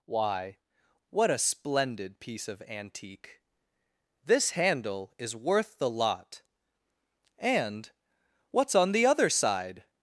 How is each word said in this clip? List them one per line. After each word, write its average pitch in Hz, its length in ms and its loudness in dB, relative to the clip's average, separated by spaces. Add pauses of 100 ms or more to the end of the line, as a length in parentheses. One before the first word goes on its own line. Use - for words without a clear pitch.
"Why, 98 520 -2 (520)
what 214 220 2
a 131 60 0
splendid 123 800 -2
piece 113 280 -10
of 98 160 -10
antique. 104 800 -16 (840)
This 247 280 2
handle 110 680 -2
is 117 180 -8
worth 185 420 0
the 135 120 0
lot. 110 520 -2 (960)
And, 117 540 -2 (600)
what's 254 240 0
on 190 180 4
the 233 140 4
other 269 220 4
side?" 92 560 -2 (180)